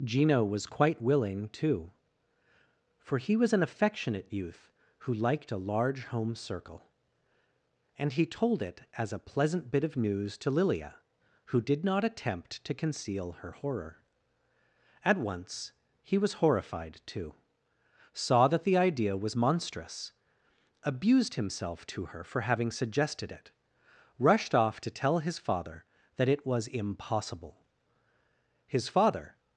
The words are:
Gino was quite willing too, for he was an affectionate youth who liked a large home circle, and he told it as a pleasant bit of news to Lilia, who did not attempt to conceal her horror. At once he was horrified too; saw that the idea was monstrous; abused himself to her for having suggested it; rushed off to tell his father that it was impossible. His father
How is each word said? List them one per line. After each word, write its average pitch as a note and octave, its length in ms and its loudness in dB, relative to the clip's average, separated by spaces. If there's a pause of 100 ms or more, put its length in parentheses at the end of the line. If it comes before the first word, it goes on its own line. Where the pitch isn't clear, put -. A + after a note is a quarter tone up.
Gino C3 400 4
was G2+ 220 -2
quite D3+ 380 0
willing G#2+ 480 0
too, F#2+ 420 -2 (1080)
for - 180 -2
he G#3 180 2
was A3+ 160 4
an F#3+ 120 4
affectionate C#3 680 -2
youth F2+ 420 -8 (280)
who - 140 -4
liked A#2 380 0
a G#2+ 60 -4
large A2 480 -2
home A2+ 300 -4
circle, E2+ 480 -12 (1120)
and C#3+ 160 0
he D#3+ 120 2
told A3 360 0
it F2+ 200 -8 (160)
as A2 140 -2
a G2+ 80 -6
pleasant D#3 500 -2
bit C#3 140 2
of D#3 140 -4
news G2+ 400 0
to - 140 -2
Lilia, C3 440 0 (520)
who A#2+ 140 2
did C#3+ 220 0
not G3 220 0
attempt A2 580 -6
to - 100 -4
conceal G2 680 -4
her F2 120 -12
horror. F#2 460 -6 (1040)
At G3 140 4
once G2 560 -6 (280)
he - 160 0
was G3+ 160 0
horrified F2 720 0
too; E2 280 -8 (800)
saw B2+ 340 6
that E3 160 2
the F#3 140 2
idea A#2+ 400 2
was G#2 180 -4
monstrous; A#2+ 760 -2 (720)
abused G3+ 500 2
himself F#2+ 540 -4
to F#2+ 180 -6
her E2 180 -12
for - 180 -4
having A#2 280 0
suggested A#2 640 -2
it; - 180 -18 (680)
rushed E3+ 340 4
off A2 280 4
to - 100 -6
tell D3+ 260 0
his E3 220 -4
father E2+ 460 -4 (320)
that B2+ 100 2
it C#3+ 180 2
was A#2+ 220 0
impossible. G2+ 960 -6 (1040)
His B2 200 0
father F3 460 2 (240)